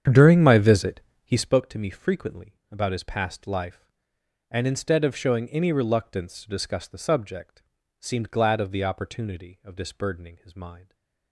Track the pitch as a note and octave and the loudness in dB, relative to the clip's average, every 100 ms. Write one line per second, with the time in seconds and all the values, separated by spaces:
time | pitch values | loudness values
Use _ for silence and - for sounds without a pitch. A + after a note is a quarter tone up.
0 | - A#2+ D3+ F3 D#3 A2+ G#2+ G2+ F#2+ - | 6 8 8 8 8 8 8 4 2 -8
1 | _ _ _ A#2+ - C3 - A2 G2+ - | _ _ _ -4 2 0 0 -10 -10 -6
2 | - F#3+ - - G2+ _ _ G2+ G2+ F#2 | -4 -4 -6 -12 -20 _ _ -4 -4 -4
3 | - G#2 F#2 - - F#2+ F2 - _ _ | -8 -6 -6 -8 -8 -6 -8 -14 _ _
4 | _ _ _ _ _ A#2 B2+ C3+ - D#3+ | _ _ _ _ _ -4 -4 -4 -2 0
5 | D3+ - C3+ A#2+ A#2+ D#3 F3 D3 A2+ A2+ | 0 -2 -2 -2 -4 -4 -2 -2 0 -2
6 | - G2 F2 - - G2 - F#2 - F#2+ | -2 -10 -10 -16 -12 -10 -8 -8 -10 -10
7 | - D3 G#2 F#2 - _ _ _ _ _ | -2 -2 -4 -16 -16 _ _ _ _ _
8 | - B2 A2 A#2 A2 A2 F#2+ G2 F#2+ - | -8 -6 -4 0 0 0 -4 -4 -4 -6
9 | G2 - A2 F2 F2 F2+ G2+ F2+ F2 - | -10 -8 -10 -10 -16 -20 -20 -12 -12 -8
10 | G2+ F2 E2+ E2+ F2+ F#2 F2+ F2 F#2+ _ | -8 -8 -14 -20 -20 -18 -16 -18 _ _
11 | _ _ _ | _ _ _